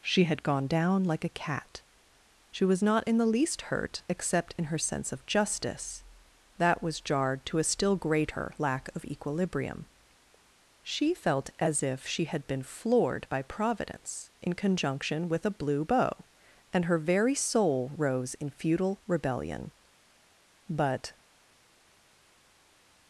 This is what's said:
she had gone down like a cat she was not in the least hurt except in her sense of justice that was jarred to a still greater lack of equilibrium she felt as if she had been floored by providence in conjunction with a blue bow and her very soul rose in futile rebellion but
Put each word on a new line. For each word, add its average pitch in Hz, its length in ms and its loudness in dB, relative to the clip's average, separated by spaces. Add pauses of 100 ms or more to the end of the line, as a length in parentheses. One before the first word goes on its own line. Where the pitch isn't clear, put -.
she - 220 4
had 156 200 0
gone 139 220 0
down 170 380 2
like 160 200 0
a 170 60 -4
cat - 540 -8 (680)
she - 120 2
was 185 180 4
not 214 240 4
in 226 100 4
the 233 80 4
least 233 380 2
hurt - 460 -4
except - 480 0
in 170 80 -2
her 151 140 -2
sense 143 320 -4
of - 160 -10
justice - 760 -2 (540)
that 170 240 2
was 160 200 -4
jarred 135 440 0
to - 140 0
a 156 40 2
still 196 320 2
greater 156 640 0
lack 131 360 -2
of - 100 -8
equilibrium 147 840 -4 (960)
she 320 320 -2
felt 139 420 0
as 160 240 0
if 135 240 -2
she - 200 -2
had 151 200 -6
been 135 160 -4
floored 220 680 0
by 135 140 -2
providence - 880 -6 (100)
in 175 140 -2
conjunction 165 760 0
with 165 200 0
a 202 100 -2
blue 147 260 0
bow - 420 0 (460)
and 180 140 2
her 170 140 4
very 196 340 2
soul 143 640 2
rose 131 400 0
in 143 160 -6
futile 185 560 0
rebellion 85 640 -4 (1000)
but 143 440 -2 (2000)